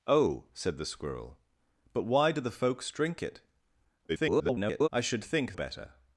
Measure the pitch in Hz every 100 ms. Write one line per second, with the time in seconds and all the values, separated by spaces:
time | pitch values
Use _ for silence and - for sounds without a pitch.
0 | - 147 110 65 - - 92 73 76 -
1 | 73 64 58 - _ _ _ _ _ -
2 | 98 131 156 151 123 - 123 131 - -
3 | 160 170 73 - _ _ _ _ _ _
4 | - 160 - 147 - 185 - - - 120
5 | 117 117 - 160 117 98 67 - - -
6 | _